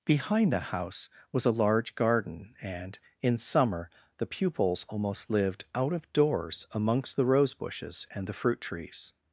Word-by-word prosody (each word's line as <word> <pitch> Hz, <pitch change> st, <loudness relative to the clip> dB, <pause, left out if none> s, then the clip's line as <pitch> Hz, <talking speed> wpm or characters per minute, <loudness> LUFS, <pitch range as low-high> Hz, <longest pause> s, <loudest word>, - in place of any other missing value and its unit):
Behind 200 Hz, +6 st, +3 dB
the -, -, +2 dB
house -, -, -5 dB, 0.2 s
was 130 Hz, -, +1 dB
a 120 Hz, -, +6 dB
large 110 Hz, +1 st, +2 dB
garden, 115 Hz, -3 st, 0 dB
and, 95 Hz, 0 st, -9 dB, 0.2 s
in 120 Hz, -2 st, +2 dB
summer, 100 Hz, -7 st, +2 dB, 0.3 s
the -, -, -2 dB
pupils 125 Hz, -, 0 dB
almost 105 Hz, -2 st, -4 dB
lived 100 Hz, -2 st, 0 dB
out 130 Hz, +6 st, 0 dB
of 170 Hz, -3 st, -6 dB
doors 150 Hz, 0 st, +2 dB
amongst 115 Hz, +3 st, 0 dB
the 135 Hz, -, +3 dB
rose 135 Hz, +1 st, +5 dB
bushes -, -, 0 dB
and 95 Hz, -, -5 dB
the -, -, -6 dB
fruit 120 Hz, -1 st, 0 dB
trees. 85 Hz, -2 st, -4 dB
115 Hz, 160 wpm, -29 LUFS, 100-135 Hz, 0.3 s, a